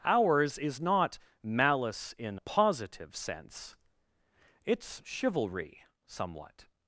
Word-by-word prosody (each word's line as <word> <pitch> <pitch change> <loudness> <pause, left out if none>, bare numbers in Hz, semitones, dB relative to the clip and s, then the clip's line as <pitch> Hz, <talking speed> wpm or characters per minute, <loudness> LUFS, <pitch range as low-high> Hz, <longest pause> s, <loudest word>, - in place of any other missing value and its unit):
Ours 150 -12 +5
is 145 -1 -4
not 180 0 +3 0.2
malice 120 0 +2
in 110 -4 -7
positive 210 - +1
sense. - - -9 0.9
It's - - -2
chivalry 105 - -2 0.2
somewhat. 85 -4 -10
140 Hz, 85 wpm, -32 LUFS, 110-180 Hz, 0.9 s, Ours